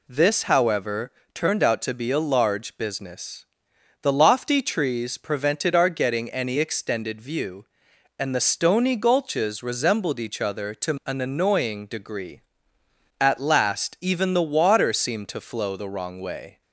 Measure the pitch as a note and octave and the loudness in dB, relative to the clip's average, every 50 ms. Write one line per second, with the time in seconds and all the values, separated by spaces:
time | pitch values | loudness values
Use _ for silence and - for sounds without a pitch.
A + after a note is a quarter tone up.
0 | _ - B2 C3+ E3 G3+ G#3+ - - - E3 C3+ B2 A2+ G#2+ G2+ F#2+ G#2+ G#2 G#2+ | _ -6 2 4 4 4 4 0 0 2 2 4 4 2 0 0 -2 -4 -6 -6
1 | A#2+ C3+ _ _ _ _ _ - - E3+ G3+ G#3 D#3 A#2 A2+ G2+ - - B2+ A#2+ | -6 -8 _ _ _ _ _ -2 0 0 2 2 2 2 2 0 -2 -6 -4 -4
2 | A#2+ A#2 C3 D3+ D#3+ D3 C3+ B2+ A#2 G#2+ G2+ G#2 A2+ - _ - A2+ G#2 G2 - | -2 0 0 0 0 2 2 4 4 2 0 -2 -6 -12 _ -6 -6 -6 -6 -8
3 | G2+ F2+ F2+ - - - - - _ _ _ _ _ _ _ _ _ _ _ _ | -12 -12 -14 -14 -14 -16 -16 -18 _ _ _ _ _ _ _ _ _ _ _ _
4 | - C#3+ C3+ C#3 D3+ F3+ B3 B3 - - C#4+ C#4+ C4 - - E3 D3 C3 B2 A#2+ | 0 0 4 6 6 6 6 4 2 0 0 0 0 -2 -2 0 0 0 0 -2
5 | A#2+ A#2+ - - - - D3+ C3+ C3+ D3 D3 D3 - F3 E3 E3+ F3 F#3 E3 - | -4 -6 -8 -12 -4 -4 -4 0 0 -2 -2 0 -2 2 4 4 4 4 2 0
6 | C#3 B2 A#2 A#2 A#2 A2+ - C3 B2+ B2+ B2+ C#3+ D#3 D#3 - - - - B2 A2+ | 0 0 0 -2 -4 -4 -6 -4 -4 -2 0 -2 -2 -2 -4 -6 -4 -2 -4 -2
7 | A2 A2 A2 A2 A2+ C3 D#3+ D#3 A#2 F#2+ F2+ G2 G#2+ _ _ _ _ _ _ _ | -2 -6 -8 -8 -8 -8 -6 -4 -6 -6 -8 -12 -18 _ _ _ _ _ _ _
8 | _ _ _ - C3+ C3+ B2+ B2 - - - - E3 E3+ G3 A3+ B3 C4 B3+ G#3 | _ _ _ -6 -4 -2 -2 0 0 0 0 2 2 4 4 4 2 0 0 2
9 | A3 A#3 B3 C#4 C4+ - - C3+ A2 G#2+ G#2 - A#2+ B2 B2 A#2+ C3 E3+ G#3 A3+ | 2 2 2 2 0 -2 -2 -2 -2 -2 -2 -6 -6 -6 -4 0 2 2 2 2
10 | F#3 E3+ C3+ A#2 A2+ G#2+ - - A2+ G#2 G2+ G#2+ G2+ G#2 A2 _ - - D3+ C#3+ | 0 -2 -2 -2 -4 -6 -4 -4 -4 -4 -2 -4 -6 -8 -8 _ -4 -4 -4 -4
11 | _ - C3+ C3+ B2+ C3 C3+ D3+ F3+ G3+ G#3 F3 B2+ A2+ G#2+ G#2 G#2 G2+ A#2 A2 | _ -6 -4 -4 -4 -4 -2 0 0 2 2 2 0 -2 -4 -6 -8 -8 -10 -10
12 | - - G#2+ G2 F#2 E2+ D2 C2+ _ _ _ _ _ _ _ _ _ _ _ _ | -8 -8 -8 -8 -8 -10 -12 -18 _ _ _ _ _ _ _ _ _ _ _ _
13 | _ _ _ _ C3+ C#3 C3 - C3+ D3+ D#3 C3+ A2 G#2 G2 - - - - _ | _ _ _ _ 4 4 4 2 2 2 4 4 4 2 0 -4 -6 -8 -8 _
14 | F3+ F#3 F#3 E3 F#3+ F#3 F#3 F3+ E3+ D3+ D3 D3+ E3 F#3 G#3+ A3 E3+ A#2+ G#2+ - | -2 -2 0 0 0 0 2 0 0 2 2 2 4 4 4 4 4 2 0 -2
15 | - C3+ A#2 G#2+ G2+ - - A2+ - - - A#2 G#2 G2+ G2 F#2 G#2 G2 G2 F#2+ | -2 -4 -4 -6 -8 -8 -10 -12 -10 -6 -4 -4 -2 -2 -4 -6 -6 -6 -6 -6
16 | F2+ F2+ F2+ F#2 F#2+ F#2 E2+ C#2+ - G2+ G2+ _ _ _ | -6 -6 -8 -8 -6 -6 -6 -8 -10 -14 _ _ _ _